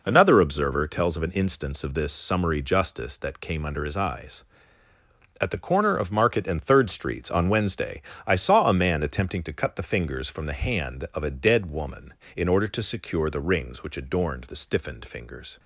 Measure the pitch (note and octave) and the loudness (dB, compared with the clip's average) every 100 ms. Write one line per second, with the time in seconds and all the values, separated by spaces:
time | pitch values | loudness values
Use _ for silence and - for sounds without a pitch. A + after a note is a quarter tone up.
0 | - C3+ F#3+ A#2 D#2+ D2 C#2+ C2+ D2+ - | 4 6 8 8 6 2 0 0 -2 0
1 | F2 E2 D#2+ F#2+ F#2 - C#2+ C#2 D2 D2 | 0 0 -2 0 -2 -2 -4 -4 -4 -2
2 | D2 - - F2+ E2+ D2+ C#2 F#2 F#2+ - | 0 0 0 0 0 0 2 0 0 -6
3 | A#1+ - C#2+ - - D#2+ D2+ D2 D2 E2 | -10 -8 -8 -8 -6 -6 -4 -4 -4 -2
4 | F#2+ B1 - - _ _ _ _ _ _ | -4 -6 -14 -18 _ _ _ _ _ _
5 | _ _ _ - G2 E2 - F#3 G#3 F#3+ | _ _ _ -6 -4 -4 0 2 2 0
6 | F#2 G#2 A#2 A2 F#2+ E2 - C3+ A#2 - | 0 4 4 2 -2 -4 4 4 4 0
7 | C#2 A1+ - F2 F2 A2 G#2 - A#1 - | -2 -6 -2 2 4 2 2 0 -2 -6
8 | - - - F#2+ - G#3+ D#3 F#2 F2+ D#2 | -14 -12 0 2 6 6 6 4 4 2
9 | D2+ - F#2 F2+ - - - - - G#2+ | 0 0 0 -2 -6 -4 -4 -4 -2 -2
10 | D#2 C2 C2 - D2+ D2 - G#2+ C2 B1+ | 0 -4 -6 -6 -6 -4 -2 -2 -4 -8
11 | - - D2+ C2+ G2+ A#2 F2+ D2+ C#2+ - | -8 -4 -4 2 4 4 0 -6 -8 -10
12 | B1+ - - - F2 F#2+ G#2+ - A2 A#2 | -18 -20 -14 -2 2 2 2 0 0 -2
13 | - E2 D#2 C#2+ D#2 F2 B1 B1 D#2 - | -4 -2 -2 -2 0 -2 -2 -10 -10 -10
14 | C2+ F2+ E2+ B1+ - - - G2+ - A#1+ | -2 -2 0 -4 -8 -8 -2 -4 -4 -14
15 | - B1 A#1 B1 - - | -14 -14 -12 -14 -16 -18